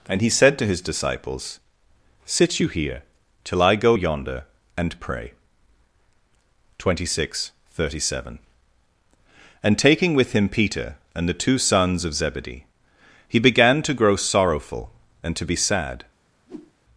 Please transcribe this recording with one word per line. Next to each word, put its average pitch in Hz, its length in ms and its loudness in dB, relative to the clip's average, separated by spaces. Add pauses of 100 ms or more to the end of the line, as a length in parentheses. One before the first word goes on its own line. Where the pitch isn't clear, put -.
And 98 140 -2
he 117 80 2
said 135 280 6
to 127 80 -2
his 95 160 -2
disciples: - 760 -8 (640)
Sit - 340 0
you 180 80 0
here, 69 360 -6 (400)
till 90 180 -2
I 95 140 6
go 117 200 4
yonder 71 520 -2 (340)
and 85 220 -4
pray. 58 340 -8 (1400)
Twenty 85 500 -2
six - 240 -10 (220)
thirty 76 340 -4
seven. 62 340 -8 (1200)
And 104 140 4
taking 156 360 4
with 131 200 2
him 101 160 2
Peter 76 460 -2 (200)
and 85 120 -2
the 87 60 0
two 131 240 0
sons 92 480 0
of 78 80 -4
Zebedee, 69 500 -6 (640)
he 120 120 0
began 123 440 4
to 151 100 -4
grow 107 240 4
sorrowful 80 760 -2 (320)
and 82 140 -4
to 87 80 -6
be 87 120 -2
sad. 71 480 -4 (920)